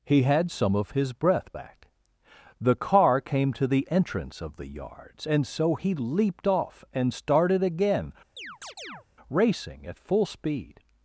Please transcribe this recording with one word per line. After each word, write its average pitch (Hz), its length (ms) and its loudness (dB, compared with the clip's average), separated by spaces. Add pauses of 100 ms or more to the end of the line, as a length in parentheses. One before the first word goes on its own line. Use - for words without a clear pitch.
He 143 200 4
had 151 280 2
some 98 240 2
of 104 160 -2
his 139 220 -2
breath 165 400 0
back - 280 -14 (800)
the 120 140 4
car 143 460 4
came 139 320 0
to 139 140 -2
the 135 220 0
entrance 98 520 -2
of 78 160 -10
the 69 100 -10
yards, - 580 -14
and 151 220 2
so 160 280 0
he 190 200 -2
leaped 165 520 -2
off 180 360 -2 (100)
and 127 200 0
started 175 520 2
again, 175 500 -2 (1160)
racing 127 560 -2
at 85 140 -12
full 202 260 -2
speed. - 540 -8 (260)